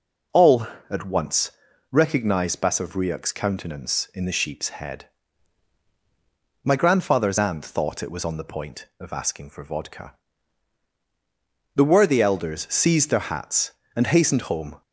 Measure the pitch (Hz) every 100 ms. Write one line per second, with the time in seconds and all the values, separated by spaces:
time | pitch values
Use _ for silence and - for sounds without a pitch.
0 | _ _ _ 175 175 123 110 - _ 98
1 | 95 92 73 - - _ _ _ _ 135
2 | 156 135 110 95 90 - 92 - 90 95
3 | 92 78 - - 101 95 85 73 67 -
4 | - 95 92 92 - 69 - - 73 67
5 | - _ _ _ _ _ _ _ _ _
6 | _ _ _ _ _ _ 139 135 170 190
7 | - 131 104 98 104 80 69 - 76 -
8 | - 85 82 78 76 78 76 64 - _
9 | 90 73 - - 71 - 73 78 76 -
10 | - _ _ _ _ _ _ _ _ _
11 | _ _ _ _ _ _ _ - 143 185
12 | 196 131 101 95 85 78 - - 175 165
13 | 135 113 - 73 - - - _ _ 117
14 | 120 170 165 127 - 80 76 73 _